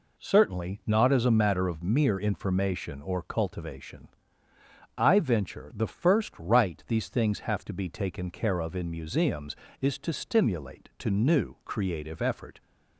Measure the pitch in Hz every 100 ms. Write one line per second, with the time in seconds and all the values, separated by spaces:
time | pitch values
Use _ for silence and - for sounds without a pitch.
0 | _ _ - 196 214 90 90 101 - 107
1 | 127 135 120 113 104 92 92 80 87 127
2 | 139 98 104 101 101 92 98 92 - 69
3 | 85 90 - - 98 - 80 67 - 73
4 | - _ _ _ _ _ - - - -
5 | 120 196 135 113 98 - 69 104 110 -
6 | 175 214 - - 85 120 98 78 - 113
7 | - 139 110 104 - 104 - 90 90 -
8 | 98 - 90 - 110 90 82 90 87 82
9 | 80 135 170 78 73 - - - 139 -
10 | - - - 226 143 85 69 69 - _
11 | 110 98 127 160 71 - - - 95 82
12 | 78 82 123 - 73 - _ _ _